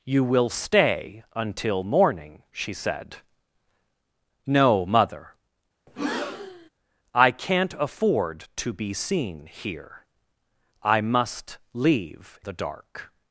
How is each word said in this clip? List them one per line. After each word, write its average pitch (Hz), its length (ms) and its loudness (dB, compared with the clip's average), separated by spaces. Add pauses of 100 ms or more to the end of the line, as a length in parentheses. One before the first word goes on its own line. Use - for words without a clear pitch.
"You 135 200 2
will 123 260 2
stay 104 720 0 (120)
until 104 480 -2
morning?" 98 680 0
she - 220 -10
said. - 440 -8 (1300)
"No, 131 400 4
mother. 92 500 0 (1800)
I 127 180 8
can't 185 480 -2
afford 117 680 -2 (100)
to 117 160 -6
be 101 200 -6
seen 95 520 -6
here. - 600 -12 (760)
I 107 200 2
must 117 560 -2 (160)
leave 120 680 -2
the 98 100 -10
dark." - 600 -10 (180)